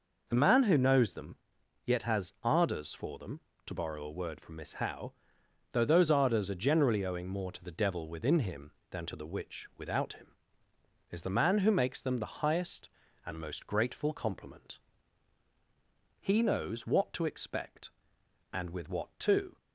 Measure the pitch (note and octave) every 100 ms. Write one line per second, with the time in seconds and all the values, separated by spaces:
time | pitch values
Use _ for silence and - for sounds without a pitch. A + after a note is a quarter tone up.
0 | _ _ _ A#2+ D3+ B3+ A#3 D3+ B2+ C3+
1 | A2+ - D2 - _ _ _ _ - B2
2 | A#2+ A2 F#2 _ A#2 D3+ D#3 E2+ D2+ -
3 | D#2 C#2+ D2 D3+ _ _ - F2+ E2 D2+
4 | D2 D#2+ E2+ D2+ - D#2+ D#2 - A#2 C#2+
5 | G#2+ _ _ _ _ _ _ A#2+ A#2 E3+
6 | D#3 C#3+ C3+ A2+ G2 F2+ A#2 D#3+ C3+ G#2+
7 | F#2 F2+ F2+ G2 F#2 - F2 D#2+ G2+ F2
8 | D#2+ E2 A#2 E3+ G2+ D2 D2 _ _ F2
9 | E2+ D#2 D#2 F#2 - - - - D#2 A#2
10 | C#3 - - _ _ _ _ _ _ _
11 | _ F2 F#2+ G#2 D3+ G#3 F#3+ G3 B2+ -
12 | C3 B2+ G2+ - D3+ E3 - - - _
13 | _ _ - D#2+ D#2+ - - G#2 B2+ -
14 | D3 D3 A2 G2 C#2 - - - _ _
15 | _ _ _ _ _ _ _ _ _ _
16 | _ _ - G#3+ A#3 G#2 D#2 A#2 - D3+
17 | - - E3 - - D2 - - - _
18 | _ _ _ _ _ F#2+ F2 F2+ E2 F2
19 | E2+ _ - F#3+ - - _